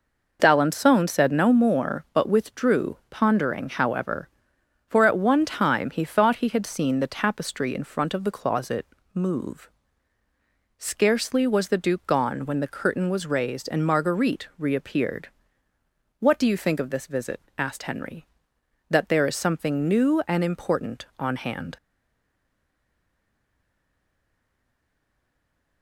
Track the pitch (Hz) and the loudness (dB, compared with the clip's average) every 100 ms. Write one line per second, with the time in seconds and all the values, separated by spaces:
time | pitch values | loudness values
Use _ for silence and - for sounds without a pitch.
0 | _ _ _ _ 160 147 147 - 277 240 | _ _ _ _ 6 6 4 2 4 4
1 | 170 - 139 147 202 247 233 147 - - | 2 2 2 4 4 6 4 2 -2 -6
2 | - - - 214 - - 247 175 - - | -2 -2 2 0 0 -2 2 2 0 -8
3 | _ - 214 214 139 - 135 - 123 - | _ 0 2 4 0 -4 -8 -2 -2 -2
4 | - - - _ _ _ _ _ _ 220 | -4 -6 -8 _ _ _ _ _ _ 4
5 | 220 180 208 285 311 - 170 120 165 - | 4 4 2 2 0 0 2 2 -2 -4
6 | 160 - 220 240 233 226 202 - 139 131 | -2 2 2 2 -2 -2 -4 -4 -2 0
7 | 135 - 208 - - - 131 - - - | -2 -2 -2 -2 -10 -6 -6 -4 -8 -4
8 | 151 190 196 - 131 117 135 113 - _ | -4 -4 -6 -4 -4 -4 -4 -8 -8 _
9 | _ 185 185 143 - - - _ _ _ | _ -4 -2 -2 -6 -12 -20 _ _ _
10 | _ _ _ _ _ _ _ _ - - | _ _ _ _ _ _ _ _ -12 0
11 | 208 226 - 262 254 202 190 196 180 180 | 2 2 0 0 2 0 0 -2 0 -2
12 | - 143 120 135 135 143 143 - 180 - | 0 0 0 -4 -4 -4 -4 -2 -4 -2
13 | 180 190 165 143 123 131 - 156 160 156 | -2 -2 -2 -2 -2 -6 -6 -2 2 2
14 | 160 175 262 - - - 147 139 - 147 | 0 0 -2 -2 -10 -6 -2 -2 -2 -2
15 | 85 - - _ _ _ _ _ _ _ | -2 -4 -14 _ _ _ _ _ _ _
16 | _ _ 247 302 240 196 180 151 131 131 | _ _ 2 2 0 0 -2 -2 -4 -6
17 | - 135 - - _ - 139 - - - | -4 -6 -6 -12 _ -6 -6 -6 -10 -10
18 | - 165 _ _ _ _ _ _ _ 156 | -10 -14 _ _ _ _ _ _ _ 0
19 | - 160 143 - 180 160 156 143 151 214 | 2 0 2 0 -2 -2 -2 -2 0 2
20 | 269 311 - 175 175 175 - 160 107 117 | 2 0 0 -2 -2 -4 -4 -4 -4 -12
21 | - - 131 127 127 - - - _ _ | -16 -8 -6 -4 -8 -8 -12 -16 _ _
22 | _ _ _ _ _ _ _ _ _ _ | _ _ _ _ _ _ _ _ _ _
23 | _ _ _ _ _ _ _ _ _ _ | _ _ _ _ _ _ _ _ _ _
24 | _ _ _ _ _ _ _ _ _ _ | _ _ _ _ _ _ _ _ _ _
25 | _ _ _ _ _ _ _ _ | _ _ _ _ _ _ _ _